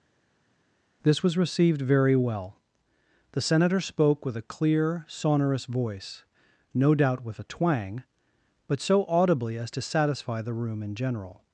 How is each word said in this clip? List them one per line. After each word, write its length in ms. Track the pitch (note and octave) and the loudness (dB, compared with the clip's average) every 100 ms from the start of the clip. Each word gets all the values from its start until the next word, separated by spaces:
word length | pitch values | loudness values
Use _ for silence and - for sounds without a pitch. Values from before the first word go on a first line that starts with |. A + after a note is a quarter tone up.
| _ _ _ _ _ _ _ _ _ _ | _ _ _ _ _ _ _ _ _ _
This 200 | D3+ D3+ | 0 2
was 160 | F#3 E3 | 0 0
received 420 | F3 - F3 D3+ | -2 2 2 2
very 360 | C3 C#3 C3+ C3 | 2 4 4 4
well. 400 | B2 G#2+ F#2+ - _ _ _ _ _ _ _ | 2 -4 -10 -16 _ _ _ _ _ _ _
The 80 | C#3 | -6
Senator 400 | - D#3+ F3 F#3+ | 0 2 4 2
spoke 460 | - - D3+ D3 C3+ | -2 2 2 2 -2
with 100 | A2+ | -8
a 60 | |
clear, 640 | - - D#3 D#3 D#3 E3+ D3+ | -10 -2 0 2 0 -4 -10
sonorous 560 | - D#3 D3 C#3 C3+ | -4 0 2 2 -2
voice, 600 | - B2 A#2 G2 - - _ _ _ _ _ | -4 -4 -4 -6 -14 -18 _ _ _ _ _
no 200 | B2 C#3 | 2 2
doubt 300 | D3 C#3 B2+ | 4 2 0
with 160 | A#2+ G#2+ | -8 -12
a 40 | |
twang, 600 | - - E3+ C3 G2 A2+ - _ _ _ _ _ - | -14 -4 0 0 -4 -10 -14 _ _ _ _ _ -6
but 140 | C#3+ | -6
so 240 | - G3 F#3+ | 2 0 2
audibly 500 | E3+ F3+ D3 A#2 A2+ | 2 2 2 -2 -6
as 140 | A#2 | -6
to 100 | - | -8
satisfy 600 | - D#3+ D3 C3+ - A2+ | -4 0 0 -2 -6 -6
the 120 | A2 | -4
room 280 | A#2 A#2 A2 | -4 -4 -6
in 120 | G#2 | -6
general. 480 | G#2 B2+ A#2 F#2 - _ | -4 -4 -4 -8 -16 _